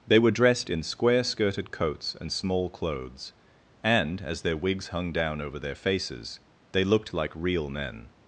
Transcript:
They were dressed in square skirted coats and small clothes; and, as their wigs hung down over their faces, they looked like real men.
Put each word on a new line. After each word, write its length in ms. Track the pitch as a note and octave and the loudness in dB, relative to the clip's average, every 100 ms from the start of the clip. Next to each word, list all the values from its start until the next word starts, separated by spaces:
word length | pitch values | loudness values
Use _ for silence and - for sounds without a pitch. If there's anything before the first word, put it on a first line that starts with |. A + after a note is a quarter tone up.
| - | 8
They 120 | A2 | 8
were 120 | A#2 | 8
dressed 380 | G#2 B2 A#2+ - | 6 4 4 -2
in 140 | E2 | -6
square 400 | D#2+ - A#2 B2 | -6 0 2 2
skirted 480 | A#2+ - G2+ F#2+ F2+ | 0 0 0 -2 -8
coats 440 | - E2 C#2+ - - | -2 -2 -2 -8 -8
and 120 | E2 | -8
small 380 | - G2 F#2 F2+ | -4 0 0 -2
clothes; 640 | - E2+ C#2 B1+ B1+ - _ _ _ _ _ | -4 -4 -4 -8 -14 -18 _ _ _ _ _
and, 380 | A2 A#2 D#2 F#2 | 2 2 2 -4
as 200 | D2+ E2 | -6 -2
their 160 | F2 D#2+ | -2 0
wigs 320 | F#2 F#2+ - | 0 -2 -4
hung 220 | F2 F2 | -6 -4
down 300 | E2 D#2+ D2+ | -2 -2 -4
over 180 | D2 C#2+ | -8 -8
their 160 | C#2 | -8
faces, 680 | C#2 G2 F#2+ - B1 A1+ - _ _ _ | -4 0 0 -2 -10 -14 -16 _ _ _
they 140 | F#2+ | 0
looked 280 | F#2+ G#2+ - | 4 2 2
like 180 | E2+ D#2 | -4 -4
real 340 | D#2+ F2+ F2 C#2+ | -2 -2 0 -2
men. 400 | C#2+ C2+ A1 A1+ _ | -6 -8 -10 -18 _